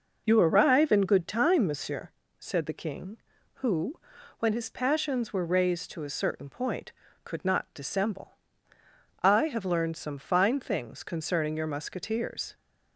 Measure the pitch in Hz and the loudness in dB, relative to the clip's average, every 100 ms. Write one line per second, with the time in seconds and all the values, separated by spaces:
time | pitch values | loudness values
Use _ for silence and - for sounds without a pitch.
0 | _ _ - 226 165 196 294 262 302 208 | _ _ 2 4 6 6 6 4 6 4
1 | 190 196 - 220 285 370 185 151 - 139 | 4 2 2 0 2 4 2 -2 -4 -6
2 | 175 _ _ _ - 175 156 156 160 143 | -8 _ _ _ -4 -2 -2 -6 -6 -6
3 | 170 220 _ _ _ _ 254 165 196 349 | -10 -14 _ _ _ _ 0 0 -2 -6
4 | _ - - _ 226 220 - - 254 311 | _ -20 -20 _ -2 -2 -6 -4 0 0
5 | - 254 226 190 170 185 180 175 - - | 0 -2 -2 -2 2 2 2 0 -6 -8
6 | 147 - 185 - 139 - 254 160 - _ | -8 -4 -4 -4 -12 -6 -4 -4 -8 _
7 | _ _ - 160 190 185 - - 135 196 | _ _ -10 -4 -2 -2 -4 -12 -6 -2
8 | 220 - - _ _ _ _ _ _ _ | -2 -4 -12 _ _ _ _ _ _ _
9 | _ _ 190 208 311 233 180 170 165 160 | _ _ 4 4 2 -2 0 0 0 -4
10 | - 143 - 180 202 277 - 175 117 - | -8 -8 0 2 4 0 -2 -4 -4 -12
11 | - 165 - 170 151 156 156 147 - - | -6 -6 -2 -2 0 -2 -2 -4 -6 -10
12 | - 226 175 - - - _ _ _ | -4 -4 -4 -6 -12 -14 _ _ _